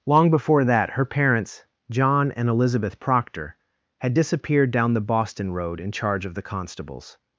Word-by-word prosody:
Long 155 +3 +6
before 155 -2 +4
that 120 -3 +2
her 135 - -1
parents, 125 -6 0 0.3
John 135 +3 +2
and 120 -1 -2
Elizabeth 115 -3 0
Proctor, 120 - -2 0.4
had 125 -1 -2
disappeared 145 -4 +1
down 120 -1 +2
the 115 - 0
Boston 105 -3 -3
road 85 -1 -6
in 95 +5 -8
charge 100 -4 -3
of 95 -3 -9
the 100 - -8
constables. 95 -3 -11
120 Hz, 160 wpm, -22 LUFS, 100-135 Hz, 0.4 s, Long